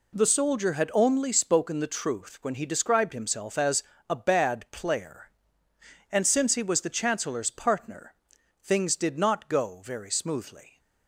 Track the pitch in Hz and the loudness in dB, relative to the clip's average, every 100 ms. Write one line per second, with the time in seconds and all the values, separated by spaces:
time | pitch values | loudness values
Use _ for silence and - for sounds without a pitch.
0 | _ 202 208 - 285 262 196 151 156 190 | _ 0 2 4 2 2 0 0 0 4
1 | 247 262 269 214 - 165 160 151 151 - | 4 4 2 0 4 2 2 -4 -4 -2
2 | 160 107 92 - 135 127 147 - - 226 | -2 -4 -8 -10 -8 -6 -4 -4 2 2
3 | 220 120 110 113 107 151 143 139 - _ | 2 -4 -6 -6 -4 0 0 0 -6 _
4 | - 151 - 185 139 123 - - 175 131 | -8 -2 2 2 2 -2 -10 -10 -4 -4
5 | 85 - - _ _ _ _ _ - - | -6 -20 -20 _ _ _ _ _ -20 -20
6 | _ 202 190 277 254 247 196 170 170 - | _ 0 2 2 2 0 0 -2 -2 -2
7 | 233 220 156 120 110 - 240 202 - - | -2 -2 -4 -4 -6 -2 0 0 -2 -16
8 | - _ _ _ _ _ - 196 185 - | -18 _ _ _ _ _ 0 0 2 0
9 | 165 139 208 208 - 151 110 92 101 120 | -2 0 0 0 0 0 0 -8 -10 -10
10 | 98 - 160 139 - 80 - _ _ _ | -4 -4 -4 -6 -8 -18 -20 _ _ _